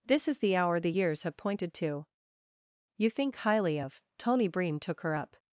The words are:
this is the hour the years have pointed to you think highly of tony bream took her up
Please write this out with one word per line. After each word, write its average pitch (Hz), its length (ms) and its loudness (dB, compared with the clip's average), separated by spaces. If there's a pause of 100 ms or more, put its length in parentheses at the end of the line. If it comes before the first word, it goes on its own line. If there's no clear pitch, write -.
this 269 240 2
is 294 120 -2
the 190 160 2
hour 175 240 2
the 170 120 0
years 170 340 0
have 160 120 -6
pointed 202 400 -6
to 151 320 -4 (880)
you 220 140 2
think 277 240 -2
highly 190 460 2
of 135 240 -8 (160)
tony 240 280 2
bream 170 320 0
took - 220 -6
her 160 140 -2
up 151 240 -6 (160)